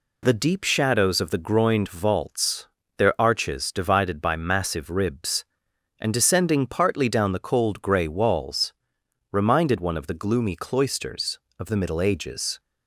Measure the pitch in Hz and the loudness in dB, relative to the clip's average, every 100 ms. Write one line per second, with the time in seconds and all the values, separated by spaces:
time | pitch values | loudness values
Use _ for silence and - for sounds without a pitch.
0 | _ _ 123 110 156 190 - - 135 113 | _ _ 0 2 0 0 -2 0 2 4
1 | 95 90 87 95 80 110 113 110 98 85 | 4 2 -2 -4 2 4 4 2 0 -2
2 | 104 98 71 - - - - _ _ - | 0 0 -2 -4 -4 -4 -12 _ _ 2
3 | 101 - 117 110 - 69 - - 90 98 | 2 6 2 2 -4 -6 -6 -4 2 2
4 | 92 76 85 80 82 95 92 85 76 90 | 2 -2 -2 -2 -2 -2 -2 -6 -4 -2
5 | 92 71 - - - _ _ _ _ _ | -2 -4 -6 -6 -8 _ _ _ _ _
6 | 107 113 - 180 175 147 131 - 180 - | -4 0 2 2 2 2 0 0 0 0
7 | 127 113 101 92 - 131 113 98 - 95 | 0 2 0 -2 -2 0 0 -2 0 2
8 | 82 82 113 85 67 - - _ _ _ | 0 0 0 0 -2 -6 -6 _ _ _
9 | _ _ _ 101 107 139 165 104 87 80 | _ _ _ 0 2 2 2 0 0 -4
10 | 71 82 101 120 110 82 - 127 139 - | -6 -6 -2 0 -2 -6 -4 -2 0 -2
11 | - - - - _ _ 113 104 85 82 | -8 -8 -8 -8 _ _ -4 -2 -2 0
12 | 98 95 - - - - _ _ | 0 -2 -6 -8 -8 -8 _ _